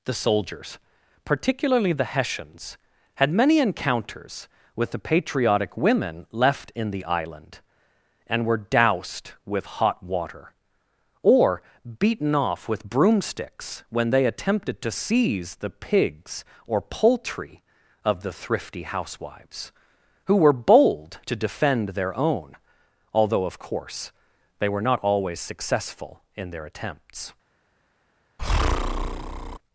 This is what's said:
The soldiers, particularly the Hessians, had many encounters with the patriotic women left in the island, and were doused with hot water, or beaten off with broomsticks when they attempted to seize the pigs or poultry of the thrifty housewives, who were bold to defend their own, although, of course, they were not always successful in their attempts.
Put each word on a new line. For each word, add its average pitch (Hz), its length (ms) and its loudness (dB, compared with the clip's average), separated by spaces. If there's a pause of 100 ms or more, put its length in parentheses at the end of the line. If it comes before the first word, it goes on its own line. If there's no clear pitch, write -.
The 131 80 -2
soldiers, - 640 -2 (460)
particularly 240 680 2
the 135 160 -2
Hessians, - 680 -6 (380)
had 143 140 2
many 269 300 4
encounters - 880 -4 (280)
with 117 140 -2
the 113 100 -6
patriotic 113 760 0
women 113 540 0
left 123 420 0
in 110 160 -4
the 98 160 -6
island, 80 540 -6 (680)
and 113 220 -2
were 113 100 0
doused 107 760 0 (120)
with 98 320 -6
hot 107 240 2
water, 85 520 -6 (680)
or 156 400 6 (380)
beaten 190 340 2
off 120 340 0
with 104 220 -4
broomsticks - 1000 0
when 117 200 0
they 131 160 4
attempted 139 560 -2
to 117 100 -4
seize 107 680 -2
the 104 120 -6
pigs 92 760 -2 (220)
or 104 160 -2
poultry - 800 0 (420)
of 92 200 0
the 95 100 -4
thrifty - 500 -4
housewives, - 880 -10 (540)
who 196 100 4
were 156 180 8
bold 123 720 6
to 123 100 -2
defend 110 540 0
their 92 260 -2
own, 110 400 -2 (600)
although, 107 300 2
of 87 120 -8
course, - 540 -10 (480)
they 104 100 0
were 101 120 -2
not 120 180 0
always 98 400 0
successful - 840 -6 (140)
in 92 160 -8
their 80 160 -10
attempts. - 680 -12 (2500)